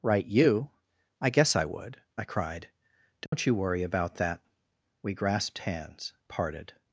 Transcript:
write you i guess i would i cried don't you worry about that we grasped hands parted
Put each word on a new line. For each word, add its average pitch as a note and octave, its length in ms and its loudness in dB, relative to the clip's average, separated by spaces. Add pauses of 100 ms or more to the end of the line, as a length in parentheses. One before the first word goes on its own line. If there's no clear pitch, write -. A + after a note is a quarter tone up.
write G#2 240 2
you A#2 460 4 (480)
i C3 100 2
guess C3 260 4
i E2 100 4
would F#2+ 360 -10 (160)
i - 60 -6
cried E2 460 -6 (520)
don't - 240 -4
you B2+ 80 4
worry F#2 300 0
about F2 320 -2
that E2+ 260 -2 (600)
we G2+ 120 -4
grasped G2+ 460 -2
hands - 540 -8 (160)
parted D#2 460 -6 (180)